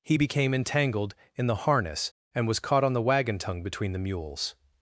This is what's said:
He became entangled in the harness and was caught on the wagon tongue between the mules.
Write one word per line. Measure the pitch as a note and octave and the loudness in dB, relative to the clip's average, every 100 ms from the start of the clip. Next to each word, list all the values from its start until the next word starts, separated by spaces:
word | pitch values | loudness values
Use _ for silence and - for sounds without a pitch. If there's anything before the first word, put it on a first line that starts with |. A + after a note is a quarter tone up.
He | - | 0
became | D#3 C#3+ D3 C3+ | 2 2 2 2
entangled | C3 B2 D3 C#3 G#2+ G#2 - _ | 0 0 0 0 0 -4 -8 _
in | - B2 | -2 0
the | G#2+ - | 0 2
harness | C#3 E2+ D2+ - _ _ | 2 0 -6 -8 _ _
and | B2+ A2+ | -2 0
was | A2 | 0
caught | - C#3 | 2 2
on | C3 | 4
the | B2 | 2
wagon | A2+ C3+ A#2+ G2 | 2 2 2 -2
tongue | - F2 | -4 -4
between | F#2 - G2+ | -6 -4 -4
the | F#2+ | -2
mules. | F#2+ F#2 D#2 C#2+ - - _ _ | -4 -4 -6 -8 -8 -10 _ _